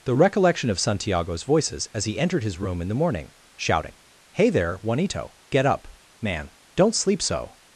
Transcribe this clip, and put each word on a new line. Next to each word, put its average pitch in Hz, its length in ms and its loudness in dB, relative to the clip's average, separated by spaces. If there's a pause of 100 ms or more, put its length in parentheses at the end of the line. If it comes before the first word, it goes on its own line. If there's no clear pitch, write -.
The 123 120 0
recollection 175 560 4
of 92 80 0
Santiago's 87 640 -2
voices 139 500 0
as 104 120 -4
he 107 120 -4
entered 170 260 -2
his 95 160 -6
room 92 220 -4
in 85 60 -4
the 104 80 -2
morning, 120 380 -2 (220)
shouting, - 420 -2 (340)
"Hey 214 180 4
there, 87 280 0
Juanito! 113 580 -4 (160)
get 135 140 2
up, - 220 0 (320)
man; 82 300 -4 (260)
don't 208 200 4
sleep - 260 0
so!" - 360 -4 (180)